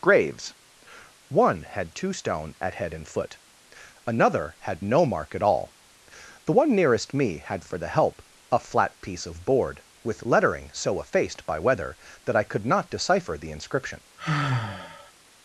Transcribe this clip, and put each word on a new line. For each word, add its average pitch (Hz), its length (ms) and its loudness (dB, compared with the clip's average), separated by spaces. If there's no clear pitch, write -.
Graves! 98 520 4
One 147 340 2
had 85 320 -6
two 190 180 -6
stone 80 520 -6
at 90 140 -4
head 82 180 -6
and 80 120 -12
foot. - 320 -6
Another 117 520 0
had 90 220 -8
no 127 240 4
mark 87 300 -4
at 95 80 -2
all. 78 320 0
The 160 80 0
one 254 240 4
nearest 135 400 2
me 110 220 0
had 95 280 -8
for 90 140 -6
the 82 80 -6
help 139 340 0
a 120 80 4
flat - 420 0
piece 90 240 -10
of 85 180 -12
board, 98 380 0
with 113 200 -4
lettering 117 480 2
so 95 300 -4
effaced - 460 -2
by 80 100 -2
weather 87 400 0
that 113 100 0
I 107 80 6
could 107 200 -4
not 113 280 0
decipher 98 480 -2
the 80 100 -10
inscription. - 540 -8